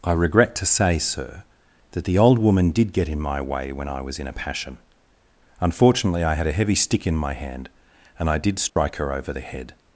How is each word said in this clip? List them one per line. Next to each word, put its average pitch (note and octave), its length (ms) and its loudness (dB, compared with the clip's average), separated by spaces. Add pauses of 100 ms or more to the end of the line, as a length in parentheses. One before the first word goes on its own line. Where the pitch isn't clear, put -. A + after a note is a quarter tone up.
"'I F2 100 0
regret E2+ 420 4
to - 100 -6
say, F2 320 2
sir, C#2 460 -8 (480)
that F2 140 -6
the F2+ 120 2
old A#2 220 6
woman F#2+ 320 4
did A2 220 0
get E2+ 160 0
in D2+ 100 -4
my C#2+ 200 -4
way C2+ 320 -6
when C#2 160 -8
I C2+ 140 -6
was C2+ 160 -8
in C#2 100 -8
a B1+ 60 -10
passion. - 460 -10 (800)
Unfortunately F2+ 640 2
I D#2+ 120 0
had D#2 120 -2
a D#2 100 -2
heavy G#2 180 2
stick - 300 -2
in E2+ 100 0
my D2 180 -4
hand C2 360 -12 (480)
and E2 120 -2
I D#2 80 0
did G2 200 -2
strike - 380 -2
her C#2+ 160 -4
over C#2 220 -6
the C2+ 80 -8
head. B1+ 340 -14 (200)